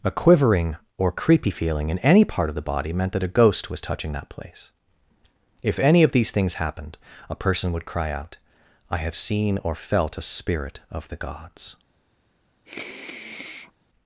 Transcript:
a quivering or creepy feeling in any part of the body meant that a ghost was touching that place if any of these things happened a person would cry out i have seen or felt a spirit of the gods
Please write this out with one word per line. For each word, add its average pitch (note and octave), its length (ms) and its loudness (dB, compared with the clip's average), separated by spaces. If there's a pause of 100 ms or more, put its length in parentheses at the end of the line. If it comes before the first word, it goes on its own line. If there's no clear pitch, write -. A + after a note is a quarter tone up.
a G2 80 0
quivering A2 640 4 (200)
or F#2 140 2
creepy D#3+ 400 2
feeling D#2 400 -2
in F2+ 80 -2
any G3+ 260 6
part - 240 -2
of D#2 60 -8
the D#2+ 60 -4
body C#2+ 300 -4
meant F#2 200 -2
that F#2 120 -2
a F2+ 140 -2
ghost A2+ 320 4
was E2 100 -6
touching D#2 340 -6
that C#2+ 160 -10
place - 420 -16 (920)
if G#2+ 160 -2
any D#3+ 260 6
of C#3+ 100 2
these A#2 180 2
things F#2+ 220 0
happened D#2 440 -8 (320)
a - 60 -6
person F2+ 380 0
would E2 100 -4
cry D#2+ 260 -4
out C#2+ 280 -8 (520)
i F2+ 80 -4
have D#2+ 180 -4
seen G#2 460 0
or E2 140 -2
felt F2 420 -2
a - 40 -8
spirit - 580 -4 (100)
of - 200 -10
the D#2+ 80 -10
gods - 580 -12 (2250)